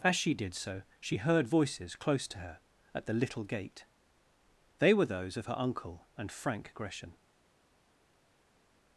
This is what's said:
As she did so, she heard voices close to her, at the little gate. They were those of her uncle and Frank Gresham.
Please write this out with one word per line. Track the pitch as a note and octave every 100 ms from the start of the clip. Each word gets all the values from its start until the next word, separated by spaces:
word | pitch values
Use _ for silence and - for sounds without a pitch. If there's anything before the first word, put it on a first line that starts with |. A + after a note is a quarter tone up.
As | F#3
she | F3+ F3
did | A2+ G2
so, | - - F#2+ - _
she | - A#2
heard | C3 E3 A#2
voices | D#3+ C#3 - F2
close | - - C#3 -
to | F#2+
her, | F2 D#2 _ _ _
at | - -
the |
little | A2 B2 -
gate. | G#2 A2+ G2 - - _ _ _ _ _ _ _ _ _
They | D#3+
were | G#3+ D3+
those | F#2 F#2 A#2
of | A2+
her | A2+
uncle | B2+ A#2 F2+ E2+ - -
and | G2+
Frank | - D3 G#2+ -
Gresham. | - G2+ - F#2 - _ _ _ _ _ _ _ _ _ _ _ _ _ _ _ _ _